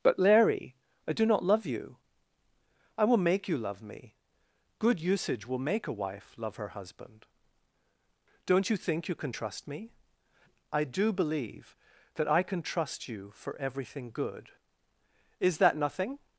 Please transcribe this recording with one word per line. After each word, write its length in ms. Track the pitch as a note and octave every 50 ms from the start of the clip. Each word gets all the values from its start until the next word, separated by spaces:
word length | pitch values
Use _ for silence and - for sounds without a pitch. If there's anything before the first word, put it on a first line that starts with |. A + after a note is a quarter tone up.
| _
"But, 160 | G3+ - -
Larry, 560 | F#3 G3 G#3+ A3+ A3+ E3+ A#2 - - C3 _ _ _ _ _ _ _
I 60 | - D#3+
do 140 | - A3
not 160 | A3 A3 - -
love 220 | F3 G3+ A3 A3
you." 320 | D#3+ A#2+ - - - B2+ _ _ _ _ _ _ _ _ _ _ _ _ _ _ _ _ _ _ _ _
"I 80 | - G#3+
will 120 | A3+ B3
make 300 | G#3 F3 E3+ F#3 G3+ -
you 80 | - E3+
love 280 | B2+ A2 G2+ G2+ G2 A2
me. 320 | G#2 G#2 A2 - G#2+ _ _ _ _ _ _ _ _ _ _ _ _ _ _
Good 200 | G#3+ A#3 A#3 D#3+
usage 460 | D#3 F3+ G3 G3+ - - C3+ A2+ -
will 140 | A#2+ B2+ B2+
make 260 | C3 C#3+ F#3+ A#3 -
a 80 | E3 A#2+
wife 400 | G2+ G2 F#2+ G2 G2+ - - -
love 180 | - A2+ A2 -
her 140 | - A2 G2+
husband. 560 | - G#2 F#2+ F2+ - - - - A2 G#2+ - _ _ _ _ _ _ _ _ _ _ _ _ _ _ _ _ _ _ _ _ _ _ _ _
Don't 220 | - F#3 F#3+ F#3+ -
you 80 | A3
think 300 | F3+ - - D#3+ E3 -
you 80 | - E3
can 160 | - - D3
trust 380 | - - A#2 G#2+ - - _
me?" 240 | - C#3 E3+ A3+ A3+ _ _ _ _ _ _ _ _ _ _ _ _ _ _ _ _
"I 140 | - D3 D3+
do 260 | C3 A#2+ F#3 G#3 A3
believe 640 | G3 F3+ F3 D3+ D#3 D3+ B2 G#2 - - - - _ _ _ _ _ _ _ _ _
that 160 | - D3+ -
I 140 | D3+ F3 F3+
can 180 | - G3 F3
trust 480 | D#3+ - - F3 D#3 - - - - -
you 220 | A#2 G2+ G2 G2+
for 260 | G2+ - - C#3+ -
everything 520 | - C#3+ C3+ B2 C3+ B2+ - - C#3+ B2 A#2+
good." 420 | A2+ - C3+ A2 G2+ G#2+ A#2 - - _ _ _ _ _ _ _ _ _ _ _ _ _ _ _ _ _
"Is 160 | F#3+ F#3 E3
that 180 | - G3 E3+ -
nothing?" 440 | D#3 D3 C#3+ - - F#3 A#3+ C#4 C#4+ _ _ _